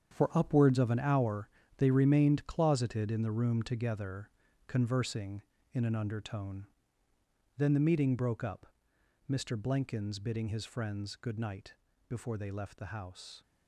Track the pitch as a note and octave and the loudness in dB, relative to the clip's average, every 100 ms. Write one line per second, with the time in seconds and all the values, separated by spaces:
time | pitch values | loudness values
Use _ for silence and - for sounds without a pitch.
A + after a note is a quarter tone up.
0 | _ - D3 E3 E3 D3 C#3+ C3 A#2+ A#2+ | _ -2 2 2 4 6 6 6 2 2
1 | C#3+ C#3 A#2 G#2 G#2 _ _ - C3+ C3 | 2 2 2 -2 -8 _ _ 0 4 6
2 | C3+ D3 D3 C#3+ - - D#3+ C#3 A#2+ A2 | 6 6 4 2 -2 0 2 2 0 -2
3 | G#2+ A2 A2+ A2 A#2+ A#2 A2 A#2 A#2 G#2 | -2 -2 -2 0 0 0 -2 -4 -4 -4
4 | G2 F#2+ G#2+ _ _ _ - B2+ A#2+ C3 | -6 -10 -14 _ _ _ -4 0 2 0
5 | A#2+ A#2 G2 G2+ _ _ _ C3 A#2 A2 | -2 -6 -8 -12 _ _ _ -2 0 0
6 | G#2 A2 - G#2+ G2 F#2+ G2 _ _ _ | -2 -6 -8 -8 -8 -10 -14 _ _ _
7 | _ _ _ _ _ - C#3+ C#3+ D3+ E3 | _ _ _ _ _ -2 2 4 4 4
8 | C3+ A#2 B2 A2+ A2+ - - _ _ _ | 2 2 0 -2 -6 -8 -18 _ _ _
9 | _ _ - C3+ - A2+ A2+ C3+ C3 A2+ | _ _ -6 -4 -2 -4 -2 -2 -2 -4
10 | G#2 G#2 A2+ A2+ A2+ A2 - - G#2+ G2+ | -6 -6 -6 -4 -4 -6 -6 -6 -4 -4
11 | G2+ - B2 G#2+ A2+ G2 - - _ _ | -8 -8 -8 -6 -6 -8 -14 -20 _ _
12 | _ A#2+ B2+ G#2+ G2+ G2 G2 - G2 G#2+ | _ -8 -6 -6 -6 -6 -8 -10 -10 -10
13 | F#2 F#2+ - - _ _ | -12 -16 -18 -20 _ _